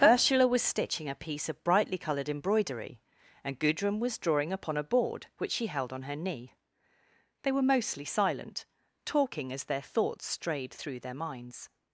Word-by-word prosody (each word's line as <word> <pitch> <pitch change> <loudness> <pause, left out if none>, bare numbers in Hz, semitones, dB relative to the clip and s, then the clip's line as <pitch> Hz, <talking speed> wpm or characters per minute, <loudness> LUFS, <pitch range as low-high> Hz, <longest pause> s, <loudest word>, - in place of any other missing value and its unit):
Ursula 260 0 +9
was 250 -1 +3
stitching 155 -3 0
a 135 - -2
piece 155 +1 -5
of 155 0 -6
brightly 185 +1 +4
coloured 150 -3 -3
embroidery, 145 - -1 0.4
and 135 -2 -5
Gudrun 200 +8 +2
was 245 -1 -1
drawing 155 -1 +1
upon 165 -5 -3
a 150 - 0
board 245 +11 +1
which 410 - -3
she 235 - +1
held 135 - -3
on 130 0 -7
her 145 +1 -5
knee. 150 -7 -6 0.9
They 275 - +1
were 275 0 +2
mostly 250 - +2
silent, 200 +2 0 0.4
talking 210 - 0
as 135 0 -5
their 135 - -2
thoughts 220 +9 -1
strayed 145 -6 -3
through 130 -4 -7
their 125 0 -7
minds. 130 -5 -8
155 Hz, 170 wpm, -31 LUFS, 140-215 Hz, 0.9 s, Ursula